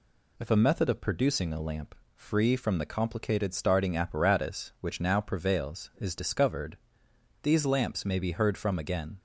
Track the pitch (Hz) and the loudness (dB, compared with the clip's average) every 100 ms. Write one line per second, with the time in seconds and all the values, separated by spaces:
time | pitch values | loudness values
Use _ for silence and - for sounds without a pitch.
0 | _ _ _ _ 107 107 120 170 - 107 | _ _ _ _ 2 4 6 4 0 0
1 | - 87 135 - 87 80 78 78 73 - | -2 2 0 2 -2 -2 -4 -6 -8 -16
2 | _ _ - 107 113 127 - 90 76 - | _ _ -2 2 4 2 0 0 -2 -2
3 | 113 117 - 107 98 - 101 95 95 82 | -2 -4 -2 0 0 0 2 4 2 -2
4 | 85 76 87 98 73 - - _ 85 - | -2 2 4 4 0 -6 -14 _ -8 -2
5 | 90 101 - 92 92 92 71 85 - _ | 0 0 0 -2 0 0 -2 -8 -16 _
6 | 98 - 76 - 135 76 76 - _ _ | -6 -6 -6 0 0 0 -8 -12 _ _
7 | _ _ _ _ 147 156 143 135 113 - | _ _ _ _ 0 0 2 0 0 -2
8 | 98 92 90 85 107 95 104 90 76 87 | -2 0 -2 2 0 2 -2 -2 -2 -4
9 | 78 95 | -6 -10